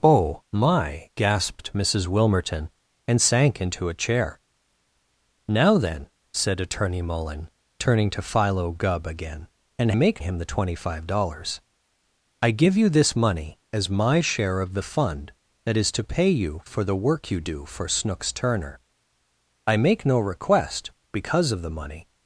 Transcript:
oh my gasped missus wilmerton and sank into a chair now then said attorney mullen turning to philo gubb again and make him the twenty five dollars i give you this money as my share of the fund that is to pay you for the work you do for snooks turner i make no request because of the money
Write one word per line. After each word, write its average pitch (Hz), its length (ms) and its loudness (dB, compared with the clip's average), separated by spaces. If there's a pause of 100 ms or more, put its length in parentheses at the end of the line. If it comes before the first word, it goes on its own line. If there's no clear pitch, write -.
oh 95 380 6 (100)
my 104 600 -2
gasped - 640 -2
missus 101 320 0
wilmerton 92 640 0 (360)
and 117 140 2
sank 127 400 2
into 90 260 -4
a 85 60 -4
chair - 460 -2 (1080)
now 147 300 4
then 82 300 -2 (260)
said 95 260 -2
attorney 90 440 -4
mullen 82 480 -6 (260)
turning 107 340 4
to - 120 -6
philo 95 480 0
gubb 82 340 -2
again 80 420 -10 (300)
and 117 160 0
make 165 300 2
him 92 180 -4
the 85 80 -6
twenty 90 300 -2
five 82 300 -8
dollars 90 540 -4 (800)
i 117 100 2
give 165 240 4
you 220 120 6
this 151 280 4
money 87 420 0 (140)
as 95 180 -2
my 117 320 4
share 95 400 -2
of 92 100 -4
the 95 100 -2
fund 78 500 -4 (340)
that 110 100 0
is 107 160 2
to 107 120 -4
pay 185 260 2
you 90 340 -2
for - 200 -4
the 98 120 0
work 135 340 -2
you 90 120 -2
do 76 240 -6
for - 220 -8
snooks - 440 -4
turner 98 480 -4 (880)
i 110 80 4
make 143 300 2
no 131 140 4
request 101 680 0 (220)
because 147 400 0
of 92 80 -2
the 82 100 -6
money 76 380 -10 (180)